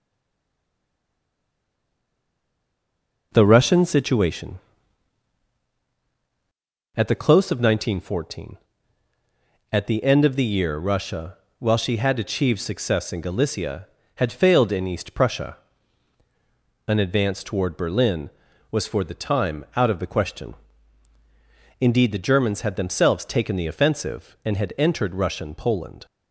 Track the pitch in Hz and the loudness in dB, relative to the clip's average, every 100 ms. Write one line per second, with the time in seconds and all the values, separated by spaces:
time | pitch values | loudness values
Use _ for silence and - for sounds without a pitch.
0 | _ _ _ _ _ _ _ _ _ _ | _ _ _ _ _ _ _ _ _ _
1 | _ _ _ _ _ _ _ _ _ _ | _ _ _ _ _ _ _ _ _ _
2 | _ _ _ _ _ _ _ _ _ _ | _ _ _ _ _ _ _ _ _ _
3 | _ _ _ 117 104 113 - 180 175 147 | _ _ _ 4 8 8 8 4 4 0
4 | - 120 87 - - 92 _ _ _ _ | 0 0 0 -2 -14 -14 _ _ _ _
5 | _ _ _ _ _ _ _ _ _ _ | _ _ _ _ _ _ _ _ _ _
6 | _ _ _ _ _ _ _ _ _ - | _ _ _ _ _ _ _ _ _ -4
7 | 110 117 - 165 - 127 117 110 - 95 | -2 0 4 4 4 0 2 2 0 -4
8 | - 92 78 - 82 - _ _ _ _ | -4 -6 -6 -14 -14 -18 _ _ _ _
9 | _ _ _ _ _ _ _ 107 - 110 | _ _ _ _ _ _ _ -4 0 0
10 | 135 143 147 131 120 98 85 76 92 98 | 4 4 4 2 0 0 0 -2 -2 -2
11 | - 90 82 - _ _ 113 113 - 113 | -2 -8 -10 -16 _ _ 0 0 0 0
12 | 135 127 107 - 135 104 - 98 - 95 | 0 -2 -4 -2 0 0 -4 -8 -2 -2
13 | - 87 85 95 143 - 78 73 98 _ | -2 -6 -4 -2 -2 -2 -6 -8 -14 _
14 | _ - 123 - 185 170 110 95 92 87 | _ -4 -4 2 4 6 4 0 -2 -6
15 | - - 127 - 67 - _ _ _ _ | -10 -2 0 0 -10 -12 _ _ _ _
16 | _ _ _ _ _ _ _ _ - 107 | _ _ _ _ _ _ _ _ -2 0
17 | 95 101 98 92 - 101 92 78 85 98 | 2 0 0 -4 -6 -2 -2 -2 -4 2
18 | 120 85 71 _ _ _ _ 113 - 107 | 0 0 -6 _ _ _ _ -4 -2 -4
19 | 82 87 - 139 92 78 67 - 123 90 | -4 -8 -2 -2 0 -4 -6 0 0 0
20 | 90 113 92 - 58 53 _ _ _ _ | -2 -2 -2 -6 -16 -16 _ _ _ _
21 | _ _ _ _ _ _ _ _ 123 120 | _ _ _ _ _ _ _ _ 2 4
22 | 120 98 92 135 120 101 107 95 90 - | 2 0 2 2 2 -2 -4 -4 -6 2
23 | 160 98 - - 113 95 82 - 151 151 | 2 2 -2 -4 -2 -4 -4 0 0 0
24 | 76 58 - _ 110 101 98 - 156 160 | -6 -8 -14 _ -4 -2 -4 0 0 0
25 | 95 92 92 - 76 76 120 98 73 - | -4 -2 -4 -4 -10 -4 -2 -2 -6 -16
26 | - _ _ | -20 _ _